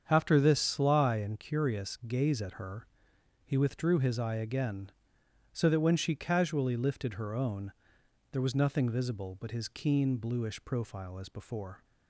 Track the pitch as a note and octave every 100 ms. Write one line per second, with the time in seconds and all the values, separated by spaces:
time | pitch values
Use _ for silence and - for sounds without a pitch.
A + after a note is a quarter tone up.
0 | - D#3 - D3+ D3 C#3+ - - C#3 D3+
1 | C3+ A2+ G#2 G#2+ - D3+ D3 G#2 G2 -
2 | A#2 B2 D3 B2+ F#2+ - G2 G#2 - _
3 | _ _ _ _ _ C3+ C#3 - E3 F3
4 | B2+ A#2+ A2+ A2 A2+ C3 B2 G2 G2 _
5 | _ _ _ _ _ - E3 D#3 D#3+ E3+
6 | - D#3 - F3+ F3 D3+ B2+ A#2+ C3 -
7 | B2+ G2 G#2+ A2+ C3 G2 G2 - _ _
8 | _ _ _ C3 C3 C3+ C#3+ D3 B2 A#2
9 | B2 G#2 F#2+ F#2 A2+ A#2 A2 - D3+ C#3+
10 | C3+ B2+ A2+ A#2+ A2 - - B2 A2 G2
11 | F#2 F#2 F#2 G2+ - A2+ F#2+ F#2+ _ _